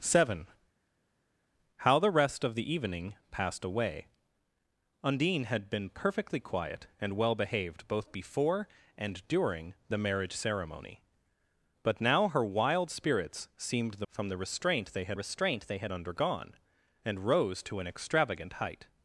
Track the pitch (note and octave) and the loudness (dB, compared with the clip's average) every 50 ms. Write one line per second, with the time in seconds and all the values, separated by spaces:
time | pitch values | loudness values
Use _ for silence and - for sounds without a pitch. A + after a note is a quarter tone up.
0 | - - - E3+ E3 B2 G2 D#2+ D2 - - _ _ _ _ _ _ _ _ _ | 2 6 6 6 6 6 2 -4 -6 -12 -18 _ _ _ _ _ _ _ _ _
1 | _ _ _ _ _ _ _ _ _ _ _ _ _ _ _ - - C3 C3+ D#3 | _ _ _ _ _ _ _ _ _ _ _ _ _ _ _ 4 6 8 8 8
2 | F#3 G#3+ F3+ D#3 C#3+ C3+ - - - B2 A2 A#2 A2 - D#3+ E3+ B2 G2 F2+ E2+ | 6 6 6 6 4 4 2 -2 -2 -2 -2 -2 -2 -2 -2 -2 -2 -2 -4 -4
3 | E2+ G2+ G#2 - _ _ - - G2 G2+ - - - F#2 F#2 A#2 A#2 G2 D#2 D#2 | -6 -8 -10 -14 _ _ -4 -2 -2 -2 -2 -4 -6 -4 -2 0 0 -2 -2 -6
4 | - _ _ _ _ _ _ _ _ _ _ _ _ _ _ _ _ _ _ _ | -12 _ _ _ _ _ _ _ _ _ _ _ _ _ _ _ _ _ _ _
5 | - C#3 C#3 C3 D3+ F3+ F#3+ D3+ B2 G#2 B2+ G#2+ G2 G2 - G#2+ G2 F#2 _ - | 0 0 2 2 2 2 2 0 0 0 -2 -2 -2 -2 -4 -4 -4 -6 _ 0
6 | - G3 G3 - G3 - - C3 - - - F2+ E2 D2 E2 - - - _ _ | 0 2 2 2 -4 -2 -4 -6 -4 -2 -2 -2 -2 -2 -4 -8 -12 -20 _ _
7 | G#2+ G2+ G2 G2+ A2+ A#2 A#2 G#2+ G#2 - - G#2 F#2 E2+ D#2+ - - - A2 G#2+ | -4 -2 0 2 2 2 4 2 0 0 0 -2 -2 -2 -8 -12 -6 -2 -2 -2
8 | G#2 - - G2 - - - C#3 C#3+ D#3 F3+ G3+ G#3 _ - - - _ _ - | -2 -4 -10 -10 -10 -4 -2 0 2 2 2 0 -4 _ -14 -20 -20 _ _ -6
9 | G#2 G#2 F#2 F2+ - _ D#3 F#3 F3+ A#2 F2+ D#2+ D#2+ F2 - _ _ _ A2 G#2 | -6 -6 -6 -8 -4 _ 0 2 2 0 -2 -2 -6 -10 -14 _ _ _ -2 0
10 | G#2 G2+ G2 G2 F#2+ F2+ - - - A2+ G#2+ G2 F2 D#2 D2+ D2 - - - _ | 2 2 2 2 0 -2 -4 -4 -2 -2 -2 -2 -4 -6 -8 -12 -12 -14 -16 _
11 | _ _ _ _ _ _ _ _ _ _ _ _ _ _ _ _ _ A2+ G#2+ - | _ _ _ _ _ _ _ _ _ _ _ _ _ _ _ _ _ 0 2 4
12 | A#2 A#2+ C#3 F3 G#3+ G3 D3+ C#3+ A#2 G#2 F#2+ A2 A2 C3+ D#3+ F#3 F3+ E3 - - | 4 4 6 6 4 4 2 0 0 2 2 2 2 2 2 0 0 -2 -6 -4
13 | - D#3+ C3 G2+ E2 - - - - _ _ _ - - - A#2+ A#2 A2+ G2 G2 | 0 2 2 2 0 -4 -8 -12 -14 _ _ _ -6 -2 0 0 0 -2 -4 -6
14 | G#2 _ - - G#2 G2 F#2 F2+ F#2 - - - - F3+ F3 B2 G2 - - G2 | -8 _ -4 -4 -4 -4 -2 -4 -4 -6 -6 -2 0 0 0 0 -4 -4 -6 -6
15 | F#2 F2+ G2+ G2 G2+ - - - F#3+ F#3+ C#3 G#2 - - G#2 F#2+ - G2+ F#2+ F2+ | -4 -4 -4 -6 -6 -8 -4 -2 -2 -2 -2 -4 -4 -6 -6 -4 -2 -4 -4 -4
16 | E2 F2 E2+ - D3 F3+ C#3+ F2 - - - - _ _ _ _ _ _ _ _ | -6 -6 -2 -2 0 0 0 -4 -8 -14 -16 -20 _ _ _ _ _ _ _ _
17 | _ A2+ G#2 F#2+ F#2+ A2 C#3+ F3+ C3+ F#2+ F#2 - - - G#2+ G2 F2+ F2 - - | _ -4 -4 0 2 4 4 4 4 2 -2 -6 -8 -6 -6 -6 -6 -6 -8 -10
18 | - - - D#3+ D3+ A#2 F#2 D#2+ F2 F2 - - A2+ F2+ E2 _ - _ _ _ | -4 0 2 2 4 2 0 -6 -6 -12 -6 -6 -6 -6 -6 _ -20 _ _ _